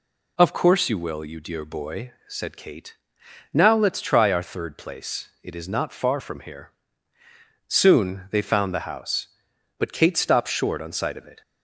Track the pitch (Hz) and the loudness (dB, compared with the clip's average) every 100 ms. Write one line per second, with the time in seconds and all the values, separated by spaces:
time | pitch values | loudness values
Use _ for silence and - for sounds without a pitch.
0 | _ _ _ - 175 - 175 190 - 98 | _ _ _ 4 4 6 4 4 0 -2
1 | 82 78 78 80 78 82 76 80 73 85 | -2 -4 -6 -10 -8 -8 -6 -6 -6 -8
2 | 127 _ _ - 82 - 78 76 - - | -10 _ _ -10 -10 -10 -14 -14 -16 -20
3 | _ _ - - _ 147 202 226 208 - | _ _ -20 -20 _ 4 4 6 2 0
4 | - 127 107 90 90 92 85 73 76 67 | 2 4 4 2 -2 -8 -8 -8 -14 -12
5 | - - - _ 90 85 85 110 147 - | -10 -12 -14 _ -10 -10 -4 -4 -4 -2
6 | 127 139 - 73 78 71 - _ _ _ | -2 -2 -6 -12 -12 -16 -18 _ _ _
7 | _ _ - - _ _ _ - 190 147 | _ _ -20 -20 _ _ _ 4 6 6
8 | 92 95 92 107 - 107 98 90 - 71 | 4 -4 -2 -2 2 0 2 -2 -6 -10
9 | - - - _ _ _ _ _ - - | -6 -8 -8 _ _ _ _ _ -6 2
10 | 165 - - 127 - - 117 78 80 - | 2 2 2 2 2 -4 -2 -2 -6 -6
11 | 82 71 73 - _ _ | -6 -6 -14 -20 _ _